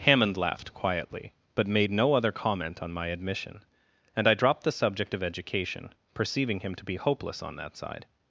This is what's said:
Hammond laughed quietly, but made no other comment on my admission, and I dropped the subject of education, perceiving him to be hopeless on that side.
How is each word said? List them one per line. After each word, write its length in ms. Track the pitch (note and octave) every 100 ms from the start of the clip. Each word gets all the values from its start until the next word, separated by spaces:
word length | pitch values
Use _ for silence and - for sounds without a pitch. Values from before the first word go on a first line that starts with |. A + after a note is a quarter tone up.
Hammond 340 | - C3+ G#2
laughed 380 | F#2+ F2 - -
quietly, 580 | - F#2+ F2+ - - - _ _
but 140 | - G2+
made 240 | G#2 G2+
no 240 | G2+ C3
other 160 | C#3 A2+
comment 500 | - A2+ F#2+ D#2+ E2+
on 100 | E2+
my 160 | E2+ E2+
admission, 520 | F2 F#2 F#2+ - - _ _ _ _ _
and 120 | - G#2+
I 60 |
dropped 300 | G#2+ B2 -
the 80 | D#3+
subject 420 | - A2 G2 G#2
of 80 | G2
education, 680 | F2+ E2+ - G2+ F2+ - - _ _
perceiving 460 | - G#2+ C#3 C3 G2
him 120 | G2
to 80 | F2+
be 120 | -
hopeless 480 | F2+ C#3+ C#3+ E2+ -
on 120 | D#2+ D2
that 200 | D2+ -
side. 300 | - G1+ - _ _